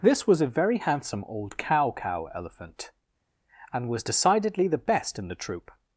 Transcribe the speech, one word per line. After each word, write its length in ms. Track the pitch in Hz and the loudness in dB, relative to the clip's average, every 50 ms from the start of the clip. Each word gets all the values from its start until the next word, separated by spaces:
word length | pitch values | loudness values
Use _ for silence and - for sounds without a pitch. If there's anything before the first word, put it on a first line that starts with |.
| 175 | 6
This 220 | 226 277 - - | 6 4 4 4
was 160 | - 190 156 | 4 4 4
a 60 | 160 | 4
very 320 | 131 117 156 175 208 247 226 | 2 2 2 2 2 2 0
handsome 440 | - 170 147 143 - - - 101 98 | 0 0 0 0 -2 -6 -6 -6 -6
old 300 | - 110 107 104 98 - | -6 -8 -8 -8 -8 -8
cow 360 | - - - 156 151 143 123 - | -10 -2 2 2 4 4 2 -2
cow 320 | - - 95 90 85 82 76 - | -4 -4 -4 -4 -4 -6 -6 -10
elephant, 560 | 87 87 82 - _ 87 82 80 - - - _ _ _ _ _ _ _ _ _ _ _ _ _ - - - | -10 -10 -10 -12 _ -18 -16 -14 -16 -16 -16 _ _ _ _ _ _ _ _ _ _ _ _ _ -20 -14 -8
and 180 | - 123 123 117 | -6 -6 -4 -2
was 140 | 120 113 | -4 -4
decidedly 680 | - - 117 - - 180 202 220 202 214 - 180 185 185 | -2 -2 -2 2 4 4 4 4 0 -2 0 0 2 2
the 160 | 156 135 - | 2 0 0
best 340 | - 220 - - - - - | 0 0 0 -2 -6 -8 -8
in 100 | 98 87 | -8 -8
the 60 | 90 | -8
troop. 360 | - - - 92 85 _ - - _ _ _ _ | -8 -8 -8 -8 -8 _ -16 -20 _ _ _ _